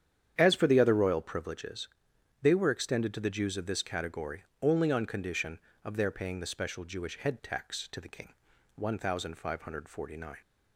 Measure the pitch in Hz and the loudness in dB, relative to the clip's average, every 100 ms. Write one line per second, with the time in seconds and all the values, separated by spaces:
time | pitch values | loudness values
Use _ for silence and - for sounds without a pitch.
0 | _ _ _ - 175 175 156 131 120 107 | _ _ _ 4 6 6 6 8 8 6
1 | 95 82 - 85 80 82 - - - _ | 6 4 -2 -6 -6 -10 -10 -12 -14 _
2 | _ _ _ _ 139 185 180 120 - 120 | _ _ _ _ 4 6 2 0 0 0
3 | 113 107 104 98 101 95 90 95 - 87 | 0 -2 -2 0 -2 -2 -4 -6 -4 -4
4 | 82 85 76 - _ _ 143 165 160 127 | -4 -6 -8 -10 _ _ 2 2 2 0
5 | 110 104 90 82 80 80 _ _ 107 107 | -2 -4 -4 -4 -6 -10 _ _ -8 0
6 | 101 - 92 90 87 - 92 - 85 95 | 0 0 -6 -4 -6 -6 -6 -6 -8 -8
7 | 85 - 143 123 - - - - - - | -8 -4 -4 -4 -6 -8 -6 -12 -10 -12
8 | - - - _ _ _ _ - 104 107 | -14 -16 -18 _ _ _ _ -6 -4 -2
9 | 98 90 85 80 - 82 - 78 78 - | -2 -2 -4 -8 -6 -6 -6 -10 -10 -10
10 | 73 78 80 - _ _ _ | -10 -8 -12 -12 _ _ _